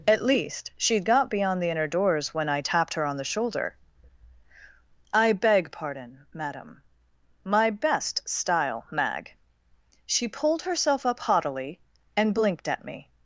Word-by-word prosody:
At 215 +1 +5
least, 265 +2 0
she'd 215 -5 +2
got 260 +4 +4
beyond 190 -3 0
the 175 - 0
inner 160 -2 0
doors 165 -2 0
when 155 -1 -2
I 145 0 0
tapped 165 +4 +1
her 155 -2 -1
on 140 -1 -3
the 135 - -5
shoulder. 220 - -2 1.4
"I 220 +1 +6
beg 200 -4 +3
pardon, 135 -2 -10
madam." 145 -4 -9 0.6
My 215 +3 +4
best 225 +9 -1
style, - - 0
Mag. - - -3 0.7
She 240 - +2
pulled 305 +7 -1
herself 300 -7 +1
up 245 0 0
haughtily 145 -1 -1 0.4
and 210 0 +3
blinked 205 -6 0
at - - -2
me. - - -13
195 Hz, 145 wpm, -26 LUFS, 150-225 Hz, 1.4 s, I